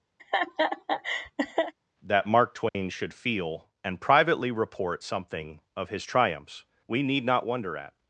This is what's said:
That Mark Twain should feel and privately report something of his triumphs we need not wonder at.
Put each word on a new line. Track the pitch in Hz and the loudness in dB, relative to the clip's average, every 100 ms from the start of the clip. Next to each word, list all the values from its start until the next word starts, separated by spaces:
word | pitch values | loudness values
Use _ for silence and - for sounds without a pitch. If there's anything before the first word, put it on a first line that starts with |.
| _ _ - - 359 - 311 - - - - - - - - - 330 _ _ _ | _ _ -4 -2 -2 0 0 0 -4 -4 -4 -6 -6 -4 -2 0 -2 _ _ _
That | 92 101 101 | 2 2 6
Mark | 113 120 | 6 6
Twain | - 110 98 92 | 0 -2 -2 -4
should | - 90 | -4 -8
feel | - 127 107 82 80 _ _ | -6 -4 -2 -4 -6 _ _
and | 95 90 | -8 -4
privately | - 143 165 156 123 | 4 6 6 2 -2
report | 110 107 - 92 82 | -2 -4 -2 -4 -4
something | - 101 92 85 78 80 _ - | -4 -6 -6 -8 -8 -14 _ -8
of | 92 | -6
his | 98 | -6
triumphs | - 127 113 76 73 - _ _ - | -2 2 2 0 -12 -20 _ _ -4
we | 120 | -2
need | 139 139 | 0 0
not | 120 123 110 | 2 0 0
wonder | 123 95 76 | -6 -6 -8
at. | 71 _ | -12 _